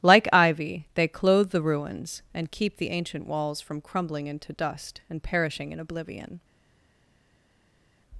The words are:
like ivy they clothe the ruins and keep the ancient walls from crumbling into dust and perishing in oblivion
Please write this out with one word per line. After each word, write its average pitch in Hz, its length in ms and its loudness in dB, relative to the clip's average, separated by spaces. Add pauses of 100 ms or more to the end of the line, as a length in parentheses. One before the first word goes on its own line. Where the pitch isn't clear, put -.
like 196 300 10
ivy 165 600 2
they 165 120 4
clothe 190 440 4
the 175 100 0
ruins 151 600 -4 (100)
and - 160 -6
keep - 280 -4
the - 120 -4
ancient 170 380 -6
walls 151 340 -4
from 151 200 -10
crumbling 156 440 -6
into 147 280 -10
dust 147 580 -8
and 160 120 -8
perishing 156 520 -4
in 160 60 -12
oblivion 165 600 -12 (1800)